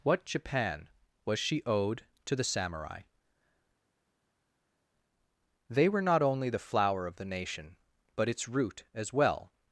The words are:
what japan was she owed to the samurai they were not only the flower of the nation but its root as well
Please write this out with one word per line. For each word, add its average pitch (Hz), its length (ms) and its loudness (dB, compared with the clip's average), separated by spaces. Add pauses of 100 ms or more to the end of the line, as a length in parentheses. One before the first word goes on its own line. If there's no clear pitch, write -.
what 165 220 2
japan 107 640 -2 (360)
was 107 120 0
she - 260 -2
owed 104 420 0 (180)
to - 100 -2
the 127 100 0
samurai 87 580 -4 (2750)
they 143 220 4
were 202 120 0
not 175 200 4
only 135 280 2
the 120 100 -2
flower 98 480 0
of 87 80 -8
the 95 100 -10
nation 92 500 -8 (400)
but 110 140 2
its - 180 -4
root 117 360 -2 (100)
as 110 180 -8
well 127 400 2 (200)